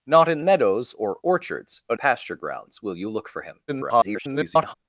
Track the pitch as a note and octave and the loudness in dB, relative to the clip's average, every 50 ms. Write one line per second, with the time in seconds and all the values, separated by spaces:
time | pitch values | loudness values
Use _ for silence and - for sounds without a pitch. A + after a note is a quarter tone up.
0 | _ C3 D3+ E3 E3 E3 E3 D3 D#3 F#3+ G3 E3+ A#2+ G2 F#2+ A2+ B2 - - - | _ 6 6 6 6 6 2 0 4 2 4 4 4 2 2 0 -2 -8 -8 -6
1 | A2 G2+ F#2 - - E3+ F#3 F3 - - D#2+ A#1+ - - - - _ - A#2 A2+ | -4 -4 -4 -2 0 0 0 0 -2 -6 -10 -10 -10 -14 -18 -18 _ -6 -6 0
2 | - C#3 A#2+ - - - F2+ D#2+ D#2 D2 C2+ A#1 - _ - - - G2+ F2+ E2+ | 2 0 0 0 -4 -12 -10 -8 -8 -10 -10 -10 -12 _ -20 -10 -10 -8 -8 -6
3 | F#2+ G#2+ A2 G#2+ - - - D#2+ D2+ D#2+ - _ _ - C#3+ C3 - - A#2 A#2 | -8 -6 -6 -8 -10 -8 -14 -12 -12 -12 -18 _ _ -8 -6 -6 -4 2 4 4
4 | A#2 G2+ G#2 A2+ - C#3+ C3+ C#3+ - - - D#3+ - - - _ _ | 4 4 0 -8 -8 -6 -4 -4 -6 0 0 0 0 0 -14 _ _